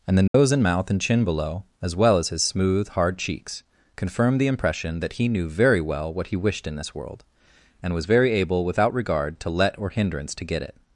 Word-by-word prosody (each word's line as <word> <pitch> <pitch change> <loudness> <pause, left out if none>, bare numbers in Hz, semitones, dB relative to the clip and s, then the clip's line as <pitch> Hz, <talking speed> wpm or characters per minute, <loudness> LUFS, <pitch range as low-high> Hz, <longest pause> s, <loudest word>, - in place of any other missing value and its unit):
And 95 +1 +3
the 95 - +6
nose 130 +8 +5
and 140 -3 +3
mouth 95 -1 +1
and 100 -2 +1
chin 115 +4 +2
below, 80 0 -3 0.2
as 90 -2 -4
well 110 +2 +6
as 80 -1 -1
his 80 0 0
smooth, 95 +3 +1
hard 90 0 0
cheeks, 90 - -6 0.3
confirmed 120 +8 0
the 135 - +3
impression 80 -10 -2
that 80 - -5
he 120 0 0
knew 95 -7 -1
very 80 +2 +4
well 80 0 -5
what 90 +1 -6
he - - -4
wished 100 +2 -2
in 80 - -7
this 75 - -9
world, - - -12 0.6
and 90 -1 -3
was 85 -2 -4
very 125 +3 +5
able 95 -4 0
without 105 +6 +2
regard 80 -10 -2
to - - -5
let 95 +4 +1
or 100 -3 -5
hindrance 85 -9 -3
to - - -10
get - - -4
it. - - -14
95 Hz, 230 wpm, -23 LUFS, 85-110 Hz, 0.6 s, the